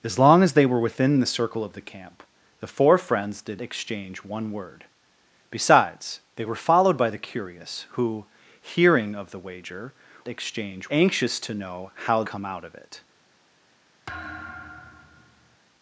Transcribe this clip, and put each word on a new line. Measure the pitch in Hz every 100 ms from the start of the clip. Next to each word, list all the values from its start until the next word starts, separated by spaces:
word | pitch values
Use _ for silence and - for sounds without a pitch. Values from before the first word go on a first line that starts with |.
As | 117 101
long | 135 170
as | 190
they | 147
were | 139 123
within | 117 - 131 143
the | 120
circle | - 113 117
of | 104
the | 101
camp, | - 98 92 _ - _ _ _
the | -
four | - 143 180
friends | - 110 101 98
did | - 101
exchange | 120 - - 107 95 92
one | 98 107 110
word; | 104 87 - - _ _ _ _ _ _
besides, | 113 - 147 95 82 - - _
they | -
were | 113
followed | 113 - 170 190 139
by | 117
the | 104
curious, | - 120 95 87 85 - -
who, | - 120 110 101 _ _ _
hearing | - - 175 147 104
of | 104 95
the | 98
wager, | 92 90 87 90 123 _ _ - -
exchange | 120 - - 101 92 -
anxious | 147 185 - 123 -
to | -
know | 104 95 90 92 -
how | - 113
come | 107 101 98
out | 92
of | 82
it. | - - - _ _ _ _ _ _ _ _ _ _ - - - - - 698 - 719 - - - _ _ _ _ _ _ _